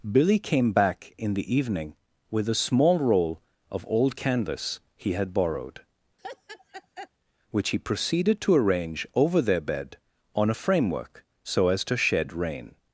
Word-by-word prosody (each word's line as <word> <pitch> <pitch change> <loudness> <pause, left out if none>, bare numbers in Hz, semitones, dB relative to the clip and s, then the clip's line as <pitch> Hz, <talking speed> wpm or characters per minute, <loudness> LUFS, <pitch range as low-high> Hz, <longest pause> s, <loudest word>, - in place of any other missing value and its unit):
Billy 145 - +4
came 130 - +1
back 95 -3 +1
in 105 -3 -2
the 100 +5 -2
evening 100 - -2 0.4
with 110 0 -1
a 115 - +1
small 140 +11 +4
roll 90 - +1 0.3
of - - -7
old 125 +4 +1
canvas 125 -5 -2 0.2
he - - -4
had 95 -2 -3
borrowed, - - -2 1.7
which - - -1
he - - -1
proceeded 195 +6 0
to 195 - +3
arrange 85 - +1
over 160 +7 +4
their 90 - +1
bed 70 -3 -6 0.4
on 105 +1 +2
a - - +1
framework 190 +8 -1 0.2
so 90 - +1
as 95 +1 0
to 125 - -1
shed 120 - +1
rain. 85 -2 -6
110 Hz, 150 wpm, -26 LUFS, 95-140 Hz, 1.7 s, Billy